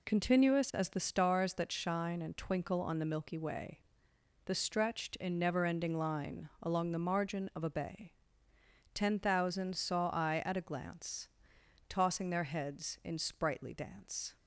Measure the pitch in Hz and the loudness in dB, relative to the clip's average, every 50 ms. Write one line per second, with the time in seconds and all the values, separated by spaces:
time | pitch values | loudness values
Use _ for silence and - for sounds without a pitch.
0 | _ - 214 208 - - 254 262 262 269 269 277 269 - - - 185 - - 185 | _ 2 2 2 6 6 8 8 8 8 6 4 2 0 0 -2 -2 0 -2 -4
1 | - - - - 185 180 185 185 190 185 - - 170 - - - - 180 170 165 | -4 0 2 4 4 6 4 4 2 0 0 -2 -4 -2 -4 -4 -2 -2 0 0
2 | 170 170 170 175 165 156 - - - - 190 185 175 - 185 175 - - 160 160 | 0 -2 -2 -2 -4 -6 -6 -8 -2 0 0 0 0 0 0 0 0 0 0 0
3 | 156 156 156 156 156 - 175 160 160 147 - - - - - - _ _ _ _ | 0 0 -2 -2 -4 -6 -8 -4 -4 -4 -4 -4 -6 -10 -12 -16 _ _ _ _
4 | _ _ _ _ _ _ _ _ _ - 190 - - - - 214 214 226 233 - | _ _ _ _ _ _ _ _ _ -4 -2 -2 -2 -2 0 0 0 0 0 -6
5 | - - - - - 180 175 175 175 175 170 180 175 175 170 165 170 165 160 160 | -8 -10 -8 -4 -2 -2 0 2 2 2 4 4 2 2 2 0 0 0 0 0
6 | 160 156 156 151 143 147 - - 156 156 - - - 170 170 170 170 170 165 165 | 0 0 0 -2 -2 -4 -8 -8 -10 -12 -14 -6 -2 0 0 2 2 0 0 0
7 | 170 180 185 202 202 196 - 196 190 190 _ 170 160 160 - 156 143 - - - | 0 2 2 2 0 0 -2 -4 -6 -6 _ -4 -4 -2 -2 -2 -4 -4 -8 -14
8 | 202 170 _ _ _ _ _ _ _ _ _ _ _ - - - _ - _ - | -16 -20 _ _ _ _ _ _ _ _ _ _ _ -20 -20 -20 _ -12 _ 0
9 | 208 202 214 196 - 208 190 185 180 180 180 190 185 185 185 - - - 180 175 | 2 2 2 2 2 2 4 4 2 2 0 -2 -2 -2 -2 -4 -2 0 0 2
10 | 175 175 - 165 160 156 156 160 - - 185 190 170 - 151 127 - 87 - 170 | 2 2 0 0 0 2 0 0 0 -2 -2 -4 -4 -4 -6 -6 -6 -10 -12 -12
11 | - - - - - - _ _ - - - - - - _ - - _ - 196 | -10 -8 -8 -8 -10 -14 _ _ -20 -20 -20 -20 -20 -20 _ -20 -16 _ 2 4
12 | 185 185 175 - 190 180 175 170 170 135 160 165 139 143 143 147 160 - - - | 4 4 4 0 -2 0 0 0 0 0 -2 -2 -2 -2 -4 -6 -8 -10 -10 -8
13 | - 170 165 160 - - - _ 170 156 135 - - 120 - - 143 - - 101 | -6 -4 -4 -2 -4 -6 -2 _ 0 0 0 -2 -6 -10 -8 -8 -10 -10 -10 -18
14 | - - - - - - - _ _ | -14 -10 -8 -8 -8 -8 -12 _ _